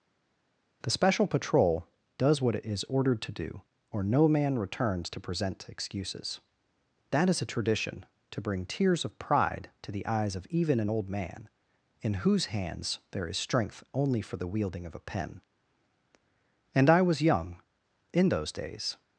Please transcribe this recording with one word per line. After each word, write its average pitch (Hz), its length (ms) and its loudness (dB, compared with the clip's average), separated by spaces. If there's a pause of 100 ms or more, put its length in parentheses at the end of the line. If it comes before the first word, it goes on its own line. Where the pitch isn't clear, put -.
(840)
The 123 60 -2
Special 185 380 4
Patrol 92 580 4 (320)
does 139 240 4
what 117 140 2
it - 100 -6
is 107 200 -4
ordered 131 360 2
to - 100 -8
do, 87 300 -8 (300)
or 101 100 -2
no 127 260 4
man 147 300 2
returns 95 520 -2
to 95 100 -10
present 95 480 -6
excuses. - 720 -10 (720)
That 156 180 2
is 185 140 0
a 120 40 -2
tradition 107 600 -2 (240)
to - 120 -8
bring 98 220 -2
tears 185 400 0
of - 140 -8
pride 98 520 0 (120)
to - 100 -10
the 101 140 -6
eyes 107 300 0
of 92 160 -8
even 160 280 2
an 107 120 0
old 107 200 -2
man, 98 400 -6 (520)
in 101 240 -2
whose 202 220 2
hands 87 520 -6 (140)
there 92 140 -4
is 87 100 -6
strength - 480 -2 (100)
only 131 260 0
for - 140 -8
the 90 140 -6
wielding 90 360 -4
of 80 120 -12
a - 40 -12
pen. 90 400 -6 (1300)
And 139 140 8
I 170 140 8
was 165 180 2
young, 90 400 0 (520)
in 185 140 6
those 82 240 0
days. - 460 -8 (220)